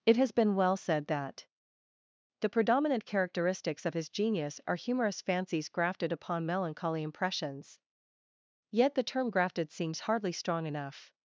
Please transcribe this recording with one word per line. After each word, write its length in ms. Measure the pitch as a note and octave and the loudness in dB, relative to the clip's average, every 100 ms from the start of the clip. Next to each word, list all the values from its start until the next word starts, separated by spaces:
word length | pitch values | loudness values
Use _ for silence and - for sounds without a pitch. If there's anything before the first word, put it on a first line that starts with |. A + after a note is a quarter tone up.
It 120 | - A3+ | 6 6
has 140 | C4 | 4
been 240 | A#3+ G#3+ | 4 2
well 220 | G3 F#3 F#3+ | 4 2 2
said 320 | - D#3 D3 | 0 0 0
that 380 | D3+ C#3 - - _ _ _ _ _ _ _ _ _ | -4 -4 -10 -20 _ _ _ _ _ _ _ _ _
"the 80 | G#3 | 0
predominant 540 | A#3 G#3+ B3+ D4+ B3 | 2 4 4 4 0
characteristics 800 | - G3+ F3+ F3+ F3 F#3+ - D3+ | 0 -2 0 0 0 0 -4 -2
of 100 | E3+ | -2
his 140 | E3 D#3+ | -4 -6
genius 520 | - A3 G3+ D3 - - | -2 0 0 -2 -6 -6
are 100 | F3+ | -4
humorous 440 | - B3+ A3 - | -2 -2 -2 -2
fancies 480 | - F3+ F#3 D#3+ D3+ | -2 -2 -2 -4 -2
grafted 440 | - F3 F#3+ D#3+ | -2 -2 -2 -4
upon 340 | E3 - E3+ E3 | -4 -4 -4 -2
melancholy 560 | F#3 F3 D#3 E3+ D#3+ | -2 -4 -4 -4 -2
impressions." 800 | D#3 - F#3 - D3 C#3 - - _ _ _ _ _ _ _ _ _ | -4 -4 -4 -2 -6 -8 -14 -20 _ _ _ _ _ _ _ _ _
Yet 240 | G#3+ C4+ | 2 2
the 100 | C#4 | 2
term 260 | A3+ C4 B3 | -2 -2 0
"grafted" 420 | F#3+ F3+ - D#3+ | 2 0 0 -4
seems 280 | - E3 E3 | -4 -4 -4
hardly 320 | - A3+ G3+ | -2 -2 -2
strong 340 | E3+ - E3 D#3+ | -4 -2 -2 -2
enough. 460 | D3 C#3+ - - _ | -6 -8 -12 -20 _